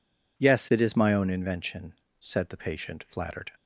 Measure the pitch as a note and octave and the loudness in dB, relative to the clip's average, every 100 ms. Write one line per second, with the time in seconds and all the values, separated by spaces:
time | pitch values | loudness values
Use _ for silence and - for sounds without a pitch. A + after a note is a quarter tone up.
0 | _ _ _ _ C3+ B2+ - A2+ A2+ A#2 | _ _ _ _ 4 4 4 2 4 4
1 | G#2+ G2+ F#2+ F#2 F#2 F2 - F2 E2+ _ | 4 4 0 -2 -4 -6 -8 -10 -16 _
2 | _ _ - G2+ F2+ - - D#2 - D#2+ | _ _ 0 0 -2 -8 -8 -8 -10 -14
3 | - - E2+ - - _ | -12 -10 -10 -10 -16 _